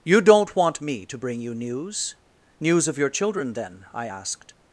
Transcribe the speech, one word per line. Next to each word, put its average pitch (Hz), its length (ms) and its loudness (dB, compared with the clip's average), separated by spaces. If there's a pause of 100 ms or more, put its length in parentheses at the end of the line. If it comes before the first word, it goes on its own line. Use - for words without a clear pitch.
"You 180 160 6
don't 208 360 6
want 170 260 0
me 135 240 -6
to - 120 -14
bring 120 240 -6
you 117 120 -8
news 123 600 -8 (440)
news 160 280 2
of 147 100 -4
your 143 140 0
children, 190 420 -4
then?" 98 400 -10
I 117 140 -8
asked. 98 500 -12 (180)